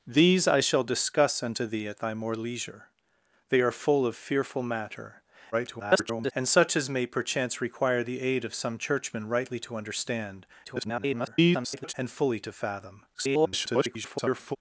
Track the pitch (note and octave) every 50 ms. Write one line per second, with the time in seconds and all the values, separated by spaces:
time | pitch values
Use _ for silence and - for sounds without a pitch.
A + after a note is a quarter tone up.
0 | _ - A#2 D3 E3 F3+ F#3 F#3 - F#3 - C#3 B2+ - - C3+ B2 A2+ C3+ -
1 | - - - D#3 D3 C3+ - - B2+ A#2 A2 - A#2+ A2 A2+ G#2+ G#2+ G#2 G#2 -
2 | - A2+ A2 A2 A2 A2+ A2+ A2 A2+ A#2+ A#2+ A#2 - - G#2+ G#2+ - _ _ _
3 | _ _ _ _ _ _ _ _ _ _ C3+ B2+ B2 A#2+ A#2 - - D3+ D3 C#3+
4 | B2+ A#2 A2+ - - - C#3 C#3 C3+ - - C3+ B2 A#2+ A#2 A2+ G#2+ G#2 - -
5 | A2 G#2+ G#2+ - _ _ _ - - - - A#2 A#2+ - - A#2+ G2+ G#2 G#2+ -
6 | G#2+ - A#2 A2+ A2+ C3+ - C3 C3 B2 - F#3 E3 E3 - E3 C3+ C3 C#3 C3
7 | B2 A#2+ - B2+ A2+ - - C#3+ B2+ A#2+ - - B2+ A2+ - - C#3 B2+ B2 A#2+
8 | A#2+ A#2+ B2+ B2+ B2+ C3 C3 B2+ A2+ G#2+ - - - B2 A#2 A2 - - C#3+ C3
9 | - - - A2+ G#2+ G#2+ A#2+ A#2+ C3 - B2+ A2+ - - A#2+ A2 G#2 G#2+ G2+ -
10 | - - A#2+ A2+ G#2+ G2+ G2 F#2+ F2+ _ - - - - - - - G#2+ A#2 B2
11 | - C#3 C3 A#2 B2 A2+ - - E3 E3+ F3 C3+ B2 - - - C3 - - -
12 | C3 A#2+ - - D3+ C3+ A#2 G#2 - A2 G2+ - - G#2+ G2+ G2 F#2+ G2 G2 G2
13 | - _ _ - - C3+ C#3 D3+ D#3 - F#2 - - - A#2+ B2 - A#2 - A2+
14 | - - - - - - B2+ - - - - _